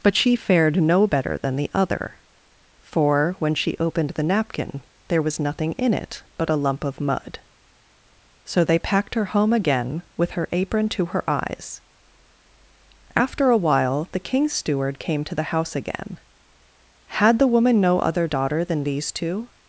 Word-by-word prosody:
But 205 Hz, -1 st, +5 dB
she 245 Hz, +2 st, +5 dB
fared 175 Hz, -6 st, +3 dB
no 175 Hz, +6 st, +5 dB
better 140 Hz, -9 st, -1 dB
than 135 Hz, -1 st, -2 dB
the 145 Hz, +1 st, -2 dB
other, 195 Hz, -2 st, -1 dB, 0.6 s
for, 150 Hz, +2 st, +1 dB
when 155 Hz, -1 st, 0 dB
she -, -, -1 dB
opened 165 Hz, -2 st, -1 dB
the 155 Hz, -, -3 dB
napkin, 195 Hz, -, -2 dB, 0.3 s
there 165 Hz, -2 st, +2 dB
was 155 Hz, 0 st, -3 dB
nothing 155 Hz, +2 st, -2 dB
in 250 Hz, -3 st, +1 dB
it -, -, -6 dB
but 165 Hz, -, -2 dB
a 155 Hz, -, +3 dB
lump 140 Hz, -1 st, -1 dB
of 140 Hz, -1 st, -5 dB
mud. 140 Hz, -1 st, -3 dB, 1.0 s
So 175 Hz, -, +2 dB
they 165 Hz, 0 st, +3 dB
packed 200 Hz, +6 st, -1 dB
her 220 Hz, -2 st, +1 dB
home 210 Hz, +3 st, +2 dB
again 150 Hz, -, 0 dB
with 170 Hz, +1 st, 0 dB
her 170 Hz, -, -4 dB
apron 205 Hz, +5 st, 0 dB
to 180 Hz, -5 st, -1 dB
her 170 Hz, -, -3 dB
eyes. -, -, -4 dB, 1.3 s
After 260 Hz, +2 st, +2 dB
a 240 Hz, -, +6 dB
while 150 Hz, -4 st, +1 dB
the 185 Hz, -, -1 dB
King's 275 Hz, +10 st, 0 dB
steward 135 Hz, -2 st, -2 dB
came 150 Hz, -1 st, -3 dB
to -, -, -7 dB
the 155 Hz, 0 st, -3 dB
house 160 Hz, 0 st, -2 dB
again. -, -, -7 dB, 0.9 s
Had 225 Hz, +2 st, +4 dB
the 275 Hz, -, +6 dB
woman 235 Hz, -2 st, +4 dB
no 180 Hz, -1 st, +4 dB
other 170 Hz, 0 st, +1 dB
daughter 150 Hz, +1 st, -1 dB
than 165 Hz, -5 st, -2 dB
these 145 Hz, +1 st, -2 dB
two 190 Hz, +8 st, -5 dB
165 Hz, 170 wpm, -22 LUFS, 150-205 Hz, 1.3 s, a